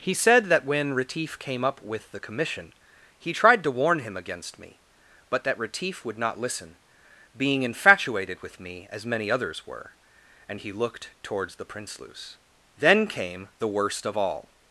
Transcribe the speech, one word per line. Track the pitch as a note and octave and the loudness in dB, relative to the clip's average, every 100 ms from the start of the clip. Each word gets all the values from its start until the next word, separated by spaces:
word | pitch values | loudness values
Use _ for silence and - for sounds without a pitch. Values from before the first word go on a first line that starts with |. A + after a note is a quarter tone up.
He | - | -2
said | F#3 A3+ A#3+ | 2 6 6
that | G3 D#3+ | 6 2
when | C3+ D3 C#3+ | 4 0 0
Retief | B2+ B2+ D#3+ D#3 - | 0 -2 -4 -6 -8
came | - B2 | -6 -2
up | C3 - | -2 -2
with | G2+ A2 - | -8 -8 -8
the | G2+ | -14
commission | - A2 D#3+ - F2+ _ - - - _ | -10 -4 -4 -4 -12 _ -20 -20 -20 _
he | E3+ | -6
tried | E3 A3 A#3+ | 6 8 8
to | D#3 | 2
warn | B2 D#3 E3 | 2 2 2
him | A2+ F#2+ | 0 -8
against | F#2 F2 - - | -8 -8 -10 -14
me, | E2+ - _ _ _ - _ | -20 -20 _ _ _ -20 _
but | B2+ | -2
that | C3+ A2+ | 0 -4
Retief | A2 - - - | -4 -4 -6 -6
would | A#2+ G#2+ | -8 -2
not | A#2 - | -4 -2
listen, | A#2+ - E2+ - _ _ - - - A#2 | -6 -6 -10 -20 _ _ -20 -20 -20 -2
being | C3+ C3+ | 0 2
infatuated | B2 A2+ G3 G3 - G#2 F#2+ F2+ | -2 2 4 6 2 -4 -4 -8
with | F#2 - | -10 -12
me | F2+ F2+ G2 | -14 -14 -12
as | G#2 | -10
many | A2+ A2+ G#2 | -4 -2 0
others | B2+ G2 D2+ - | 0 -2 -6 -12
were, | A#1+ - - _ - - - - | -14 -14 -20 _ -20 -20 -20 -12
and | G2+ | -10
he | G#2+ | -8
looked | G2 A#2 - - _ | -4 -4 -4 -18 _
towards | - G2+ F2+ - | -6 -4 -4 -8
the | |
Prinsloos. | G2 G#2 G#2 - - - - - _ _ _ - | -12 -12 -12 -14 -16 -16 -18 -20 _ _ _ 4
Then | D3+ G#3 G#3 | 6 8 4
came | - F2+ F#2 G2 _ | -4 -8 -8 -14 _
the | A2+ | -2
worst | G2+ G2+ - | 0 0 -2
of | A2 | -4
all. | G#2 F#2+ D#2 - _ _ | 0 0 -2 -10 _ _